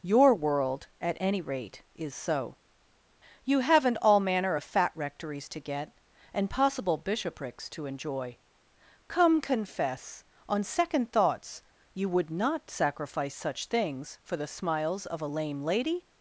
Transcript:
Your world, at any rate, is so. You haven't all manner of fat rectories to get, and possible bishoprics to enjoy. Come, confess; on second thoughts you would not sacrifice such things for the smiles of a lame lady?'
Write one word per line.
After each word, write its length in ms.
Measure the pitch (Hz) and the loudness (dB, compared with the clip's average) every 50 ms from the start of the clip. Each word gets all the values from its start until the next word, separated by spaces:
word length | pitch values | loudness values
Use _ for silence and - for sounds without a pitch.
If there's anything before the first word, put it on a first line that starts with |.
Your 320 | - 175 202 240 277 277 233 | 0 4 6 8 8 8 6
world, 540 | 170 151 151 143 143 135 131 131 139 - - _ _ | 4 2 0 2 2 2 0 -2 -4 -8 -18 _ _
at 180 | - 170 - - | -4 -4 -2 0
any 220 | 185 190 202 190 | 0 0 0 -2
rate, 420 | 156 147 135 131 117 95 - - - _ _ | -4 -4 -6 -6 -6 -8 -14 -18 -20 _ _
is 200 | - 165 147 - | -8 -8 -8 -8
so. 400 | - - - 156 139 120 120 - _ _ _ _ _ _ _ _ _ _ _ _ _ - - - _ _ | -8 -4 -2 -2 -2 -2 -6 -10 _ _ _ _ _ _ _ _ _ _ _ _ _ -20 -20 -20 _ _
You 160 | 254 277 277 | 0 2 2
haven't 380 | 240 269 320 311 262 254 233 - | 4 6 6 6 6 4 0 4
all 180 | - 214 208 202 | 6 6 6 6
manner 360 | 196 190 185 185 190 190 170 | 4 2 0 0 0 0 -2
of 100 | 147 - | -2 -4
fat 280 | - - - 180 - - | -2 0 2 2 2 0
rectories 520 | 165 147 143 _ - - 156 147 143 - - | -6 -8 -8 _ -10 -10 -8 -8 -8 -10 -10
to 100 | - 151 | -12 -10
get, 380 | - - 139 143 151 - _ _ _ _ _ _ - - - | -8 -6 -6 -6 -6 -10 _ _ _ _ _ _ -20 -8 -2
and 160 | 202 196 190 | -2 -2 -2
possible 480 | - 262 269 277 - - 196 185 160 | 2 2 2 2 0 -2 -2 -2 -2
bishoprics 720 | - - 190 214 233 - 175 - - 147 123 - - - - | 0 -2 -4 -4 -4 -4 -8 -8 -6 -10 -10 -10 -12 -16 -12
to 160 | - - 151 | -10 -8 -8
enjoy. 520 | 139 135 131 - 156 135 135 127 123 120 _ _ _ _ _ _ _ _ _ _ - - _ _ | -8 -8 -6 -6 -6 -4 -4 -6 -8 -10 _ _ _ _ _ _ _ _ _ _ -20 -20 _ _
Come, 340 | _ - 349 349 330 320 311 | _ 2 4 6 6 6 4
confess; 800 | - - 277 226 208 - - - 156 131 127 - - - - - _ _ _ _ _ | 4 0 -2 -2 -2 -6 -4 -2 -2 -2 -2 -6 -12 -18 -18 -20 _ _ _ _ _
on 160 | - 202 208 202 | -2 -2 -2 -2
second 480 | - - - 339 330 - 277 240 226 | -2 0 0 0 2 2 0 0 2
thoughts 500 | - 226 196 160 123 - - - - - _ _ _ _ _ _ _ | 2 4 4 4 2 -2 -8 -16 -18 -18 _ _ _ _ _ _ _
you 140 | 185 196 190 | -4 -4 0
would 220 | 175 180 170 151 | 2 0 0 0
not 400 | 160 175 208 269 320 294 _ - | -2 0 0 0 0 -2 _ -12
sacrifice 640 | - - 165 143 - - 151 139 - 160 143 139 - | -2 0 0 0 0 -4 -10 -6 -4 -4 -4 -4 -6
such 320 | - - 156 135 - - | -6 -6 -6 -6 -6 -6
things 520 | - - 233 214 160 139 131 147 - - _ | -2 -2 0 0 -2 -4 -8 -10 -12 -16 _
for 140 | _ - 180 | _ -8 -6
the 100 | 151 147 | -6 -6
smiles 600 | - - - - 170 160 156 156 160 180 196 - | -8 -8 -6 -2 -2 0 0 0 -2 -2 -4 -6
of 160 | - 175 151 | -8 -6 -6
a 40 | 156 | -6
lame 380 | 147 147 156 156 151 143 139 | -4 -4 -4 -4 -4 -4 -4
lady?' 440 | 139 156 185 226 254 311 339 359 _ _ _ _ | -2 0 0 0 0 -2 -4 -4 _ _ _ _